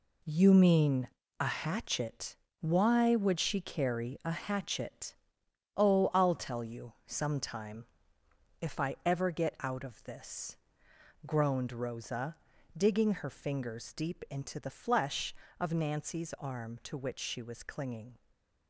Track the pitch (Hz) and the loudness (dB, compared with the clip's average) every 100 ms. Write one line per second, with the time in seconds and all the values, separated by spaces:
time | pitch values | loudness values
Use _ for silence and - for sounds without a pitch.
0 | _ _ - 151 196 190 180 165 151 131 | _ _ -6 6 8 10 10 8 6 2
1 | 127 _ _ _ 135 - 151 196 - - | -2 _ _ _ -4 -2 -4 -6 -6 -6
2 | 113 _ - - _ _ 160 175 220 240 | -6 _ -14 -16 _ _ 0 2 4 4
3 | 233 233 196 175 - 196 - - 131 117 | 4 4 2 0 0 -2 -4 -2 0 0
4 | 120 135 165 160 - 202 - - 120 _ | -4 -6 -6 -6 -4 -4 -4 -6 -6 _
5 | - _ _ _ _ _ _ - 208 190 | -16 _ _ _ _ _ _ 2 6 6
6 | 190 190 185 170 - 120 113 120 120 _ | 4 4 4 2 -2 -6 -6 -8 -12 _
7 | _ - 147 143 - 113 107 110 117 _ | _ -4 0 0 -2 -8 -8 -12 -16 _
8 | _ _ _ _ _ _ 165 - 139 - | _ _ _ _ _ _ -6 -2 -2 0
9 | 175 175 185 165 160 - 131 131 131 - | 0 2 0 0 -2 0 -6 -4 -8 -12
10 | - 131 - - - - _ _ _ - | -14 -14 -12 -12 -12 -16 _ _ _ -20
11 | - _ 143 151 147 131 123 120 120 117 | -20 _ -2 2 2 2 -2 -4 -4 -6
12 | 113 120 143 - _ _ _ 160 202 202 | -6 -4 -4 -8 _ _ _ 2 2 4
13 | 214 190 139 - 147 139 123 113 - - | 2 0 -4 -6 -4 -2 -4 -8 -12 -6
14 | 160 175 - 139 139 151 135 - - 233 | -6 -6 -8 -8 -6 -8 -10 -8 0 0
15 | 143 - - - - - 165 165 151 151 | 0 -4 -8 -10 -20 -8 -2 0 0 -4
16 | - 165 165 - 139 127 113 117 - 143 | -6 -8 -8 -8 -8 -8 -8 -12 -10 -6
17 | 131 - - - 117 117 - - 135 113 | -6 -6 -8 -8 -10 -12 -12 -8 -8 -8
18 | 117 120 _ _ _ _ | -12 -20 _ _ _ _